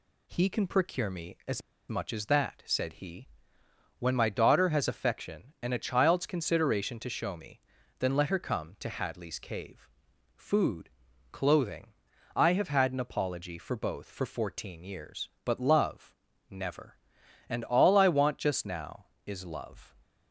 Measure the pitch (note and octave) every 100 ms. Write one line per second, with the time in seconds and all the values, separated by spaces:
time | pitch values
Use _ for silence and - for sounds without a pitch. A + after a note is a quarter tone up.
0 | _ _ _ - F#3 - G3 F#3+ F3+ -
1 | G#2 F#2 E2+ - - C3 - _ - G#2
2 | - A2 - D3 B2 - - - E2+ -
3 | F#2 F2 C3 - _ _ _ _ _ _
4 | B2 B2+ A2+ G2+ A#2 D#3 F3+ D3+ C3 -
5 | B2+ - - D#2+ B2+ _ B2 B2 - B2+
6 | D3 F3 - F3 - E3 D#3 G#2+ - A#2
7 | B2+ - G#2+ E2+ B1+ - _ _ _ _
8 | C3 C3+ C#3+ F#3 - G2 D#2+ F#2+ A#2 -
9 | F2+ F2 E2+ - - G#2 D#2 - - _
10 | _ _ _ _ - G#3 E3 E2 - _
11 | _ _ _ - C3+ D3+ G#2+ D#2 - _
12 | _ _ _ - D#3+ F3+ F#3 C#3 C3 C3
13 | B2 - F#2+ F2 F2 E2+ - A#2+ G#2+ D2+
14 | - - C3 - G#2 - G2+ E2 F2+ F#2
15 | D2+ - - _ - A#2+ B2+ D#3 F2 D2+
16 | - _ _ _ _ F#2+ F#2+ - A2 _
17 | _ _ _ - _ A#2+ - B2 E3 G3+
18 | F#3+ C#3+ D3 - D3 - G2+ E2+ D#2 E2
19 | - _ - F#2+ F#2 D2+ C2+ - - -
20 | _ _ _